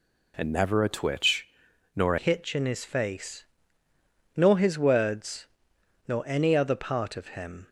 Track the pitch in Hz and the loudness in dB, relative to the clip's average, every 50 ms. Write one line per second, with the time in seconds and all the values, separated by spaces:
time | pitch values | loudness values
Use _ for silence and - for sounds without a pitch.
0 | _ _ _ _ _ _ _ - 82 78 78 85 95 95 107 107 107 104 - - | _ _ _ _ _ _ _ -4 -4 -2 0 0 0 2 2 2 2 0 -2 -2
1 | - 78 69 - - - - - - _ _ _ _ _ _ _ _ _ _ - | -4 -4 -2 0 0 0 0 0 -6 _ _ _ _ _ _ _ _ _ _ 0
2 | 92 90 87 82 - 170 170 175 - - - 147 135 131 120 - - - - 131 | 2 2 2 2 2 0 0 0 -4 -6 -4 -2 -2 -2 -4 -6 -8 -6 -4 -2
3 | 113 104 95 92 - - - - - _ _ _ _ _ _ _ _ _ _ _ | -2 -2 -4 -8 -12 -16 -16 -18 -20 _ _ _ _ _ _ _ _ _ _ _
4 | _ _ _ _ _ _ _ 156 165 196 208 180 196 196 160 151 143 139 131 117 | _ _ _ _ _ _ _ 4 6 6 6 6 4 0 0 2 4 4 4 4
5 | 110 107 107 107 - - - - - _ _ _ _ _ _ _ _ _ _ _ | 2 0 -2 -6 -10 -14 -14 -14 -16 _ _ _ _ _ _ _ _ _ _ _
6 | _ - 123 117 - 147 139 143 156 160 160 147 139 135 131 - - - 135 123 | _ -4 -4 -4 -4 -2 -2 2 2 4 4 4 2 2 0 -2 -2 -4 -2 -2
7 | 110 101 - 95 - - - - 90 87 87 92 92 _ | -2 -4 -8 -12 -12 -12 -12 -10 -10 -10 -12 -14 -16 _